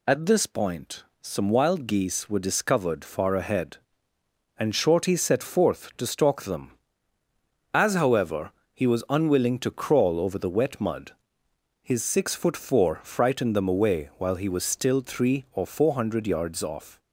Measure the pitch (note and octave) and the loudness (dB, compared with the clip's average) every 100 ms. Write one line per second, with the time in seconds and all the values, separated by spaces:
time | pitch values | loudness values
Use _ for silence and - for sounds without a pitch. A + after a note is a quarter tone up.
0 | - C#3+ E3 A3 - - G2+ E2+ - - | 0 0 2 0 0 -2 -4 -4 -12 -18
1 | _ _ - - G2+ A#2 D3+ F#3 A2+ G2+ | _ _ -8 -2 2 2 2 0 -2 -2
2 | F#2 - - G#2 F#2+ - - B2+ F2+ D2+ | 0 -4 -4 -4 -2 -4 0 0 0 -4
3 | - - F#2+ F#2+ F2+ G2+ D2+ - _ _ | -8 -2 0 0 -2 -4 -4 -12 _ _
4 | _ _ _ _ _ _ A2 - - E3+ | _ _ _ _ _ _ -4 0 2 2
5 | F#3 F3 - B2+ - - D#3 F#2+ - - | 2 -2 2 0 0 2 2 2 -10 -8
6 | A#2+ - D3 C#3 G2+ E2 C#2 _ _ _ | -8 2 2 2 -6 -8 -8 _ _ _
7 | _ _ _ _ _ _ _ D3 G#3 F#3 | _ _ _ _ _ _ _ 0 2 2
8 | C#3 A2+ E2+ D#2 D#2 _ _ _ B2+ A#2 | 4 4 2 -4 -8 _ _ _ 0 0
9 | - C#3+ D#3+ C#3+ A#2+ B2 A2+ - - D3 | 0 0 4 4 2 -2 -4 -6 2 4
10 | F#2 E2+ F#2+ F#2 F#2 F#2 C3+ - G2 C2+ | 4 2 -2 -2 -2 0 -2 -2 -4 -4
11 | C#2 _ _ _ _ _ _ _ - A#2+ | -12 _ _ _ _ _ _ _ -4 -4
12 | - G3 F#3+ - F3 D#3 - C3 F2 D#2 | 0 -2 -2 -2 -2 -2 0 4 4 0
13 | - - B2 C3+ A#2+ G#2 F#2+ F#2 G#2+ E2+ | -8 0 0 2 0 0 0 2 2 0
14 | D2 _ F#2 F#2 G2 F2+ - - C3 C3+ | -4 _ -4 -2 -4 -4 -4 -2 0 0
15 | B2+ - B2+ C3+ - - F2+ - D#3 C3+ | -4 -2 0 0 -4 -6 -6 0 0 2
16 | A2+ A2+ G#2+ D#2+ E2+ E2 F2 D2+ - - | -2 -2 -2 -2 -2 -6 -6 -8 -14 -20
17 | _ | _